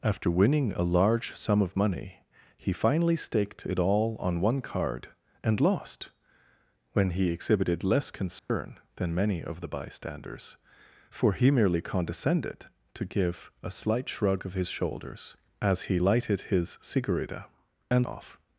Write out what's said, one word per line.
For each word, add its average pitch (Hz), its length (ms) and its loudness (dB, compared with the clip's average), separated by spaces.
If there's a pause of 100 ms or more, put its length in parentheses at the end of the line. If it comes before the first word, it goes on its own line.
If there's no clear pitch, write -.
After 98 280 0
winning 117 420 4
a - 80 -2
large 92 560 2
sum 104 240 2
of 92 140 0
money, 92 480 -2 (340)
he - 160 -2
finally 165 420 2
staked - 520 -2
it 90 100 0
all 104 420 2
on 87 220 0
one 120 180 2
card, 73 500 -4 (340)
and 113 180 2
lost, - 480 -2 (840)
when 98 180 2
he 90 180 0
exhibited 90 540 0
less 107 260 2
concern - 680 -6 (160)
than 85 180 -2
many 92 300 0
of 82 180 -8
the 82 60 -8
bystanders, - 920 -10 (540)
for 107 220 2
he 123 180 4
merely 98 300 4
condescended 95 840 -2 (300)
to 104 100 -4
give 90 460 -2 (100)
a 92 80 -6
slight 110 400 -2
shrug 98 340 0
of 92 120 -8
his 92 140 0
shoulders - 680 -6 (240)
as 98 220 2
he 90 160 2
lighted 101 500 2
his 87 340 0
cigarita 98 680 -4 (440)
and 123 160 2
off. - 360 -10 (180)